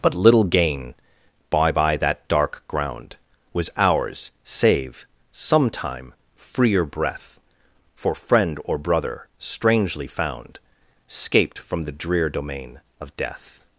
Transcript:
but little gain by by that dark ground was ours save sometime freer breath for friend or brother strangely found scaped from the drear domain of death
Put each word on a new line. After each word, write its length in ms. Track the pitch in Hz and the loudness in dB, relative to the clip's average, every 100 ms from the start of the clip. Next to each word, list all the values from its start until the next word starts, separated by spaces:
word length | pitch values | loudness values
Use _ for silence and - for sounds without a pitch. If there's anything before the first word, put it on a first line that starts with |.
but 140 | - | 0
little 300 | 87 101 117 | 6 6 6
gain 500 | 98 90 82 69 62 - _ _ _ _ _ | 4 2 2 -2 -10 -16 _ _ _ _ _
by 200 | 78 80 | 2 2
by 240 | 78 78 78 | 2 0 2
that 300 | 73 73 _ | -2 -2 _
dark 360 | 78 73 - - | 0 0 -4 -8
ground 500 | 76 71 57 57 - _ _ _ | -6 -6 -8 -16 -20 _ _ _
was 160 | 87 85 - | -4 -4 0
ours 540 | 98 78 57 - - _ | 2 2 -2 -8 -16 _
save 640 | - - 113 82 65 - - _ _ | -10 0 2 2 -2 -14 -20 _ _
sometime 840 | - - 156 127 - 73 64 64 _ _ | -10 0 2 2 -2 -8 -10 -14 _ _
freer 500 | _ - - 120 98 | _ -10 0 2 2
breath 540 | 80 78 76 - - _ _ _ _ _ _ | 0 -2 -2 -4 -20 _ _ _ _ _ _
for 220 | _ - | _ -4
friend 440 | - - 117 92 76 | -4 2 2 2 -4
or 140 | - 78 | -4 -4
brother 480 | 80 82 67 60 - _ | 0 0 0 -10 -16 _
strangely 720 | - - 113 113 95 76 69 | -8 0 2 4 0 -4 -8
found 520 | - 80 60 - - _ _ _ _ _ | -4 -4 -6 -14 -20 _ _ _ _ _
scaped 520 | - - 117 82 - | -4 2 2 2 -6
from 240 | - 85 | -8 -6
the 100 | 76 | -6
drear 380 | 73 85 87 78 | -8 -2 0 0
domain 500 | 71 71 69 64 62 _ _ | -4 -6 -10 -12 -18 _ _
of 160 | 73 - | -14 -8
death 420 | 64 - - - _ | -10 -10 -20 -20 _